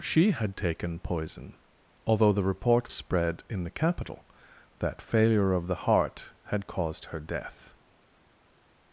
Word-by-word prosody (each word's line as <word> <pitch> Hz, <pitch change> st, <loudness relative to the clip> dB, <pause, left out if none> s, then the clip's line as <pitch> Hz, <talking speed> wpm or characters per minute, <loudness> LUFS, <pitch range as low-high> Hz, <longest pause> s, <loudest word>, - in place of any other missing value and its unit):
She 175 Hz, +7 st, +4 dB
had 105 Hz, -, -3 dB
taken 85 Hz, -2 st, -3 dB
poison, 80 Hz, -4 st, -6 dB, 0.5 s
although 110 Hz, -1 st, +6 dB
the 100 Hz, 0 st, +1 dB
report 105 Hz, +6 st, +2 dB
spread 85 Hz, -2 st, +1 dB
in 95 Hz, -5 st, -4 dB
the 85 Hz, -, -7 dB
capital 165 Hz, +3 st, -2 dB, 0.5 s
that -, -, -4 dB
failure 110 Hz, -4 st, +4 dB
of 90 Hz, -2 st, 0 dB
the 90 Hz, -2 st, -2 dB
heart -, -, +2 dB
had 105 Hz, -1 st, -4 dB
caused 80 Hz, -3 st, -4 dB
her 80 Hz, -, -8 dB
death. 75 Hz, -, -8 dB
95 Hz, 135 wpm, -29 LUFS, 85-110 Hz, 0.5 s, although